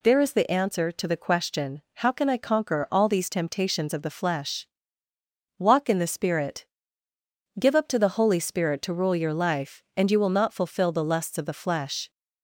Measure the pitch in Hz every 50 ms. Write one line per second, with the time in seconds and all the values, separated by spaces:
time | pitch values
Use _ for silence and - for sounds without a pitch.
0 | - 226 254 277 285 269 - 220 - - 180 185 190 196 - - 165 170 170 -
1 | - 165 170 - - - 180 175 - - - 160 143 135 139 151 _ _ _ -
2 | - 247 254 - 285 277 254 233 - - 220 220 214 - 165 147 143 - - 185
3 | 208 214 208 190 180 - - 190 165 165 - - 190 190 - - 156 147 - 147
4 | 147 156 - - - 180 170 147 143 - - - - _ _ _ _ _ _ _
5 | _ _ _ _ _ _ _ _ _ _ _ _ 180 208 247 285 285 - 208 180
6 | 170 165 - - - 185 170 156 143 135 - - - _ _ _ _ _ _ _
7 | _ _ _ _ _ _ _ _ _ _ _ 202 - 269 269 311 302 - - 233
8 | 208 190 - - 220 220 190 170 - - _ 180 170 156 147 139 - - 170 175
9 | 185 185 180 170 165 156 151 165 175 175 156 139 139 - - - _ _ _ -
10 | 190 190 208 208 208 190 185 196 214 226 - - 180 - - - 185 175 160 165
11 | 156 156 165 165 160 - - - 147 165 151 - - 185 170 156 139 135 - -
12 | - - _ _ _ _ _ _